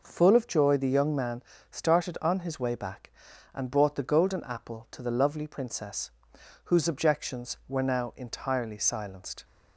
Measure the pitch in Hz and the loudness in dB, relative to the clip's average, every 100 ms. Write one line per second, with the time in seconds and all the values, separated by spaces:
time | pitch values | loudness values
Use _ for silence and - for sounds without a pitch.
0 | - - 175 233 - 165 143 143 131 135 | -20 4 6 6 4 2 4 4 2 2
1 | 147 147 120 120 _ - _ - - 170 | 2 -2 -4 -6 _ -20 _ -4 2 2
2 | 175 170 160 185 170 151 123 120 98 95 | 2 -2 -2 -2 -4 -4 -4 -2 -6 -10
3 | - _ - - - - 127 143 147 143 | -18 _ -20 -20 -14 -8 0 4 4 2
4 | 127 151 185 190 - 120 - 113 113 - | 2 2 2 -2 -8 -10 -10 -12 -12 -6
5 | 120 120 143 151 151 - 127 - 104 - | -2 2 2 0 -8 -8 -8 -8 -10 -10
6 | - _ _ - - - - 175 156 139 | -12 _ _ -20 -20 -20 0 2 2 2
7 | 160 147 - 123 120 - - 135 131 127 | 2 2 -4 -8 -10 -14 -4 -2 0 0
8 | 123 - 123 - - 131 113 107 - 113 | -4 -8 -12 -8 -4 -2 -4 -4 -4 -4
9 | 101 95 - - - _ _ | -8 -10 -14 -16 -16 _ _